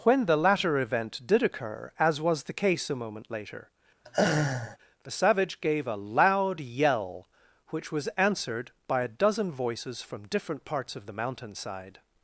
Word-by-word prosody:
When 245 +2 +6
the 160 -5 +5
latter 180 -3 +4
event 115 -2 -2
did 220 +4 +5
occur, 110 - -3
as 160 -2 +4
was 160 -3 +1
the - - -10
case 195 -4 +2
a 145 - -1
moment 110 -3 -10
later, 110 -3 -9 1.3
the - - -14
savage 195 -3 +3
gave 150 -3 0
a 105 - -4
loud 185 - +3
yell, 120 -9 0 0.4
which 160 +2 -6
was 150 -2 -3
answered 150 - +1 0.2
by 130 -1 +1
a 125 0 -1
dozen 205 - +2
voices 125 -3 -5
from 105 -3 -12
different 170 - -4
parts 135 -6 -5
of 100 - -13
the 110 - -11
mountainside. 105 -5 -8
140 Hz, 155 wpm, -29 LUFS, 115-180 Hz, 1.3 s, When